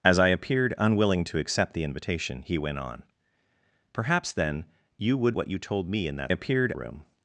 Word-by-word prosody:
As 95 -1 +8
I 95 0 +8
appeared 125 +5 +2
unwilling 105 -4 +4
to - - -4
accept - - 0
the 80 - -3
invitation, 65 -3 -4
he 85 +5 -2
went 75 -2 -4
on: 60 -2 -10 0.9
"Perhaps, 175 +9 +1
then, 75 - -2 0.3
you 125 +6 +1
would 120 -2 +2
what - - -2
you 95 - -3
told 95 -3 -4
me 100 -4 -1
in 70 - -6
that 70 -2 -1
appeared 130 -4 +1
room?" - - -11
95 Hz, 190 wpm, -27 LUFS, 75-120 Hz, 0.9 s, As